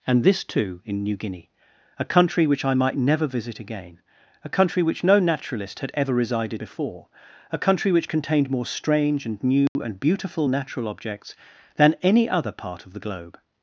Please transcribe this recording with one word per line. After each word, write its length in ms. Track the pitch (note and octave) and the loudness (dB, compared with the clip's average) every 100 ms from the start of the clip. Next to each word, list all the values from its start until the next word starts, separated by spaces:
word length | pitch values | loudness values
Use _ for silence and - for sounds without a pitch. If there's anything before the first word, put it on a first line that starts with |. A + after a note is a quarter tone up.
| - | 2
And 160 | B2 | 4
this, 200 | C#3+ G3 | 4 2
too, 380 | - - G2+ F2+ | -2 -2 -2 -6
in 180 | - G2+ | -6 -2
New 140 | G2+ G2+ | -2 -2
Guinea 320 | G#2+ F2+ - _ _ _ _ - | -4 -8 -14 _ _ _ _ -8
a 160 | C#3 | 0
country 320 | F3+ F3+ - D#3 | 2 2 2 2
which 180 | C#3+ | 2
I 80 | C3+ | 2
might 240 | C3 C3 D3+ | 2 2 2
never 300 | B2+ D3+ D3+ | 0 0 0
visit 320 | B2 A2+ A2 | -4 -6 -12
again, 400 | A2 G#2+ F2+ F2 _ _ _ _ | -10 -10 -12 -20 _ _ _ _
a 60 | D3+ | -6
country 320 | - F#3 F#3 | 0 2 2
which 220 | D#3+ F3 | 0 0
no 160 | F3+ G3+ | 4 4
naturalist 600 | F3 D3+ - A#2 G2+ - | 4 -2 -6 -8 -8 -8
had 100 | C3 | -6
ever 220 | - C3+ | -4 0
resided 480 | A#2+ A2+ A#2 A2 A2+ | 0 0 -2 -4 -6
before, 480 | G#2+ - C3+ F2 - - - - _ | -8 -6 -6 -8 -18 -20 -20 -20 _
a 60 | D#3 | -2
country 340 | - F#3 G3+ | 0 2 2
which 180 | F3 E3 | 2 2
contained 420 | D#3+ D3 D3+ C3 | -4 0 0 2
more 160 | C3 B2 | -2 -4
strange 580 | - - D3+ D3 C#3+ | -4 0 2 2 -2
and 180 | A2+ G#2+ | -4 -2
new 380 | B2+ C3+ C#3 - | 2 4 2 0
and 180 | F#2 F#2+ | -8 -2
beautiful 480 | C#3+ G3 F#3 - | 0 0 -2 -2
natural 440 | C#3+ C3+ C3+ - A2 | 0 -2 -4 -6 -6
objects 480 | G2+ A2+ G#2 - - - - _ - | -6 -8 -10 -12 -20 -20 -20 _ 4
than 180 | D3+ D#3+ | 4 6
any 260 | F3+ A3+ A3+ | 2 4 4
other 220 | F3+ A2+ | 0 -2
part 340 | - G2+ F2 | -8 -10 -10
of 100 | F#2 | -12
the 40 | F#2+ | -10
globe. 400 | G#2+ F#2 E2+ - _ _ | -8 -8 -10 -18 _ _